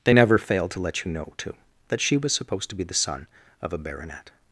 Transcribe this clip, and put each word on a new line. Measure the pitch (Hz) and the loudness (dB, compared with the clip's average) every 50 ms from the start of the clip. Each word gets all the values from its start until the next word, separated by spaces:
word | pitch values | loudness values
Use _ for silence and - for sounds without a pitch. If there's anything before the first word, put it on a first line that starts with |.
| _ | _
They | 120 | 8
never | 120 120 120 107 110 | 8 8 8 8 6
failed | 104 - - 107 92 85 90 | 4 4 0 0 0 0 -2
to | - 95 | -4 -4
let | 90 85 - - - | -4 -4 -4 -4 -6
you | 92 | -6
know, | 80 80 73 - _ | -6 -6 -8 -10 _
too, | - - 78 - _ _ _ _ _ _ | -12 -12 -12 -12 _ _ _ _ _ _
that | _ 123 113 | _ -4 -2
she | - - 147 | 0 2 2
was | 143 143 143 - | 2 2 0 -2
supposed | - 131 - 104 95 - - | -4 -2 -4 -4 -6 -4 -8
to | 107 | -6
be | 95 92 | -6 -6
the | 85 - | -4 -2
son | - - - 76 67 - _ _ - _ _ _ _ | -4 -2 -2 -6 -10 -10 _ _ -20 _ _ _ _
of | - 80 87 | -8 -6 -6
a | |
baronet. | 80 76 76 71 71 78 80 71 69 - - _ _ _ _ | -6 -8 -8 -10 -10 -12 -12 -14 -16 -18 -20 _ _ _ _